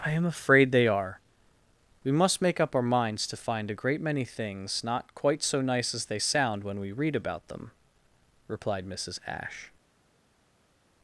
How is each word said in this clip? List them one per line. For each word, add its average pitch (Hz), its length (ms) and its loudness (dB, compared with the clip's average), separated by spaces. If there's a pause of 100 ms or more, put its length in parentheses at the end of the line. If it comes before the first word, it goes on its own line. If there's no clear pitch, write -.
"I 151 80 -2
am 165 140 2
afraid 135 460 6
they 123 160 6
are. 98 340 0 (800)
We 135 80 0
must 170 300 4
make 180 180 2
up 156 140 0
our 131 80 2
minds 120 460 0
to 110 100 -10
find 110 320 -4
a 107 60 -4
great 139 260 -2
many 147 240 -2
things 98 580 -6
not 117 300 -4
quite 147 300 0
so 143 180 0
nice 127 320 0
as 117 120 -6
they 107 140 -4
sound 110 460 0
when 101 160 -6
we 98 120 -6
read 143 240 -2
about 87 340 -4
them," - 220 -12 (760)
replied 101 380 -4
Missus 92 400 -10
Ashe. - 460 -10 (1300)